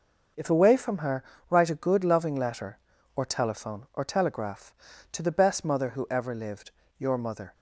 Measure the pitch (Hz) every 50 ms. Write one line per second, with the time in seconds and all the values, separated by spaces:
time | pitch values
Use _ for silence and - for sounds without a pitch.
0 | _ _ _ _ _ _ _ - 147 - 165 160 185 208 254 254 - - 208 165
1 | 156 143 135 - - - - - _ _ 175 175 175 165 160 151 - 170 190 202
2 | 185 175 170 165 170 160 143 135 127 120 117 - 107 98 104 _ _ _ _ _
3 | _ _ _ - 131 - - - 123 113 107 - - 113 107 101 135 _ _ -
4 | 139 - - 196 185 151 120 - 110 101 98 - - - _ _ - - - -
5 | - _ - - 160 170 160 - 190 196 - - - 156 143 135 135 123 110 135
6 | 123 - 127 127 117 127 120 113 110 107 101 95 - - _ _ _ _ _ _
7 | 131 135 131 120 117 113 107 - 101 82 _ _